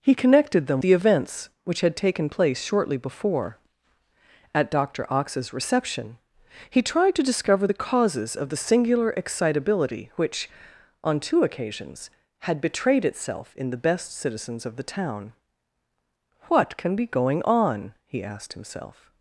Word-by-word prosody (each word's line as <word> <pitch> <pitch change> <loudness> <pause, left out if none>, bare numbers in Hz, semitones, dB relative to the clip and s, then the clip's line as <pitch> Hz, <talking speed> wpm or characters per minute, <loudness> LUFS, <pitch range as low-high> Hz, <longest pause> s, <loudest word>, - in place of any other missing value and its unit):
He 270 -1 +6
connected 260 - +5
them 135 -1 0
the 185 +4 +6
events 220 - +2 0.2
which 175 -2 -3
had 170 -2 +3
taken 180 -6 0
place 130 -3 +1
shortly 150 -9 0
before 150 - -4 1.0
at 150 -1 +1
Doctor 140 -1 -1
Ox's 135 -1 -2
reception. 130 - -2 0.5
He 255 - +4
tried 360 +9 +3
to 300 -6 +2
discover 200 -4 +3
the 200 0 -1
causes 215 - 0
of 145 - -6
the 155 - -4
singular 235 +3 +3
excitability 160 - -1
which, - - -2 0.5
on 155 -2 0
two 335 - +2
occasions, - - -5 0.3
had 165 -5 -3
betrayed 260 +10 +2
itself - - -5
in 130 -1 -5
the 125 - -6
best 165 +7 -1
citizens 115 -2 -7
of 115 -2 -8
the 135 - -8
town. 110 - -7 1.1
"What - - +3
can 180 +3 -2
be 240 +2 -1
going 135 - 0
on?" 200 - +1
he - - -7
asked 100 +1 -11
himself. - - -15
170 Hz, 145 wpm, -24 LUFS, -, 1.1 s, He